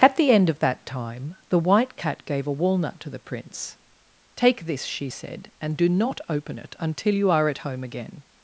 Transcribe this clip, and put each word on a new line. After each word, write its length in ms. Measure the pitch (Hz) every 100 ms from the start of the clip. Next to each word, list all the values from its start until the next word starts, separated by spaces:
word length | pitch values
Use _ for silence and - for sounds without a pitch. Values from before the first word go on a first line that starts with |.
At 120 | 269
the 160 | 277 285
end 180 | 214 180
of 80 | 147
that 300 | 139 127 -
time 480 | 131 117 120 143 180 _
the 100 | 175
White 360 | 165 202 254
Cat 300 | - 165 -
gave 220 | - 143 139
a 40 |
walnut 480 | 143 185 185 151 -
to 80 | 143
the 100 | 120
Prince. 580 | - 120 - - - - _ _ _ _ _
"Take 300 | - 247 247
this," 180 | 165 135
she 280 | - - 139
said, 420 | - - - - _
"and 160 | 156 151
do 140 | 175
not 320 | 180 233 - -
open 280 | 151 - 123
it 160 | - -
until 340 | 160 156 208
you 160 | 202 196
are 200 | 160 151
at 160 | 135 143
home 180 | 127
again. 400 | 127 123 113 - _ _